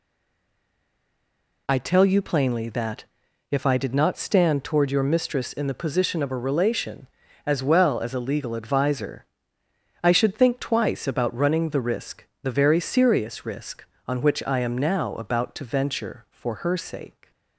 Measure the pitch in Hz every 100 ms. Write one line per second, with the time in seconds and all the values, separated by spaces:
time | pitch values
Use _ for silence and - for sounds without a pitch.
0 | _ _ _ _ _ _ _ _ _ _
1 | _ _ _ _ _ _ - 131 - 185
2 | 196 196 196 160 131 117 113 113 113 107
3 | - _ _ _ _ 139 143 127 127 135
4 | 160 - - 190 170 143 - 151 143 139
5 | 135 165 - 135 123 - 139 127 165 156
6 | 180 170 139 127 127 147 202 233 - 95
7 | - _ _ _ - 139 131 170 170 120
8 | 117 127 123 147 131 117 107 135 143 135
9 | 104 - _ _ _ _ _ _ _ _
10 | 175 180 214 - 254 240 - 226 190 98
11 | - 127 120 117 143 160 165 143 120 117
12 | - - _ _ 135 120 143 165 - -
13 | 254 165 110 - 117 98 - - - _
14 | - 127 147 143 - 131 123 120 147 190
15 | 113 - 110 117 - - 123 139 139 -
16 | 98 113 _ _ 120 110 170 180 - 98
17 | 87 _ _ _ _